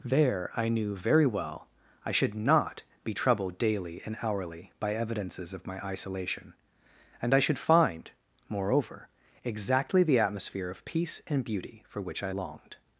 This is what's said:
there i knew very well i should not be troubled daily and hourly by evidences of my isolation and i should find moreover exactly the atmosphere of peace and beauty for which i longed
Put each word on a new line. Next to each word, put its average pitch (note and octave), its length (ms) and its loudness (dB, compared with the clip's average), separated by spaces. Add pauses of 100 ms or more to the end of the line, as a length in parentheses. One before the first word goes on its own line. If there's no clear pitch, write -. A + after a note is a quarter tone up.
there A#2+ 520 2
i A2+ 120 0
knew A2 280 0
very A#2 300 4
well F2 420 -2 (380)
i A2 60 -2
should G#2+ 220 0
not A2 500 2 (200)
be G#2+ 100 -4
troubled G2+ 460 0
daily F#2+ 480 0
and A2 160 -6
hourly F#2+ 580 -4
by G#2+ 140 0
evidences G2 600 -4
of F#2 140 -10
my F#2+ 180 -6
isolation F#2+ 680 -6 (680)
and B2 120 2
i C#3 60 6
should C3+ 180 2
find B2+ 520 4 (380)
moreover G#2 640 -2 (340)
exactly B2+ 600 2
the C#3 160 4
atmosphere G2 500 -2
of - 160 -12
peace - 420 -4
and C#3 160 0
beauty - 440 -6
for G#2+ 140 -6
which F2+ 220 -6
i F#2+ 100 -4
longed F2+ 480 -6 (220)